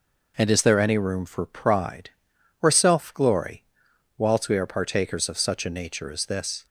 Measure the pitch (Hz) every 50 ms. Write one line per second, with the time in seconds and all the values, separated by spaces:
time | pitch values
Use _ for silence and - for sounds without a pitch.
0 | _ _ _ _ _ _ _ - 113 104 107 - - 120 107 101 104 107 110 107
1 | 98 95 92 92 90 - - - 87 _ - - - 113 107 98 87 - - 87
2 | - - _ _ _ _ _ _ _ _ _ _ - 160 147 - - 185 170 151
3 | - - _ - 139 123 104 85 - - 82 - _ _ _ _ _ _ _ _
4 | _ _ _ - 113 110 110 110 - - 107 95 92 - - 101 90 - - 104
5 | 95 - - 85 - - - - - - 92 - - 90 85 90 87 80 - -
6 | - 71 76 80 - _ 98 98 87 - - - - _